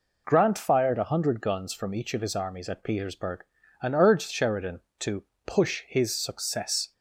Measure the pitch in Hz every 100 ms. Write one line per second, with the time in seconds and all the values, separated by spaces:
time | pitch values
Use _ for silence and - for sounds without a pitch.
0 | _ _ - 156 220 208 - 135 131 113
1 | - 165 151 120 107 95 92 - 101 101
2 | 120 117 107 104 95 92 87 95 - 104
3 | 98 - 95 87 - _ _ _ 127 143
4 | 190 208 - - 123 104 92 87 _ _
5 | - 101 _ _ - - 170 - - 131
6 | 113 - - - - 120 - - - _